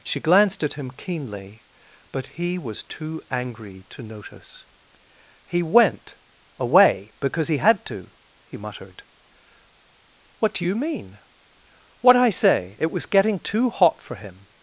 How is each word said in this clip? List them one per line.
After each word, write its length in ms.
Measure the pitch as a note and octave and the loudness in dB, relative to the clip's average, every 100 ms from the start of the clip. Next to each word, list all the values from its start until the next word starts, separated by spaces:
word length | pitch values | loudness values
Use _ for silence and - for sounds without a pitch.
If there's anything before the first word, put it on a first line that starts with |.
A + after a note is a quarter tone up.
She 160 | - C3 | -6 -4
glanced 440 | D#3 F#3 G#3 - | 2 4 4 0
at 100 | D3 | -4
him 180 | - C3 - | -4 -8 -10
keenly 640 | - E3+ B2+ G2+ G2 A2 _ _ - - _ | -6 -6 -6 -8 -10 -16 _ _ -20 -20 _
but 160 | C3+ B2+ | -8 -8
he 320 | - F3 F3+ | -6 -4 -4
was 240 | C3+ G#2 | -6 -8
too 380 | - - D#3 D#3+ - | -12 -8 -6 -6 -6
angry 540 | B2+ B2+ A2 G#2+ F#2+ - | -6 -6 -8 -12 -12 -14
to 140 | - | -12
notice. 640 | A2 A2 - F#2+ - - - _ _ _ _ _ - _ | -10 -10 -12 -14 -14 -16 -18 _ _ _ _ _ -20 _
"He 180 | _ F3 | _ -4
went, 520 | E3 G#3+ G3 - - - _ _ _ - | 4 4 4 0 -16 -20 _ _ _ -6
away, 540 | A#2+ D#3+ F3+ G2 G2+ _ | 4 8 8 4 -8 _
because 260 | C3+ E3+ D#3 | -4 -2 -2
he 80 | |
had 300 | D3 E3 G3 | 2 2 2
to," 240 | - G#2+ F2 _ _ _ | -4 -10 -10 _ _ _
he 120 | _ A2+ | _ -10
muttered. 460 | G#2 G2 G2 - - _ _ _ _ _ _ _ _ _ _ _ _ _ | -10 -10 -16 -16 -20 _ _ _ _ _ _ _ _ _ _ _ _ _
"What 140 | G#3+ | -2
do 120 | - | -2
you 100 | F3 | -4
mean?" 440 | G#3 D#4 C4+ F#2+ G2 _ _ _ _ _ _ _ _ | -2 -4 -6 -10 -18 _ _ _ _ _ _ _ _
"What 160 | B3 B3 | 4 6
I 140 | B3 | 4
say. 460 | - G3+ A#2 F2+ G#2+ | 4 2 2 -2 -4
It 100 | D#3+ | -4
was 160 | F3 | -2
getting 340 | - G3 G#3 G3+ | 0 2 2 -2
too 300 | - A3 B3 | -2 0 -2
hot 320 | - F3 - | 4 2 2
for 140 | - | -14
him." 320 | A2+ G#2+ F#2 G2+ _ | -12 -12 -14 -20 _